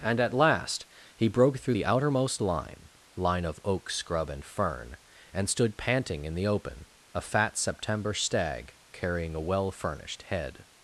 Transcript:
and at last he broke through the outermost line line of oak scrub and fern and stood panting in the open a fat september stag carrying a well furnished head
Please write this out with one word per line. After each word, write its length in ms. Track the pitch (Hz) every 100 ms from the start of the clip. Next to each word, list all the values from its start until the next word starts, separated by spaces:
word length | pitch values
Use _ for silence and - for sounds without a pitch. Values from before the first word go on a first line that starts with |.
and 180 | 110 117
at 140 | 117
last 520 | 123 156 113 - - - - -
he 120 | - 110
broke 320 | 104 131 131
through 160 | -
the 140 | 110
outermost 580 | 85 120 147 135 131 -
line 480 | 104 85 - - - - - -
line 280 | 90 90
of 160 | 85 80
oak 260 | 104 92 -
scrub 400 | - - 85 78
and 160 | 71
fern 520 | - - 92 64 58 67 - - -
and 160 | 92 95
stood 280 | - 117 -
panting 480 | - 127 - 78
in 100 | 78
the 120 | 82 101
open 380 | 104 - 67 - - -
a 80 | 87
fat 360 | - 110 107 -
september 560 | - - - 107 104
stag 600 | 101 - 113 82 62 58 - -
carrying 460 | - 90 87 82 78
a 40 |
well 300 | 80 95 98
furnished 520 | - 95 71 - -
head 420 | - 95 67 - - -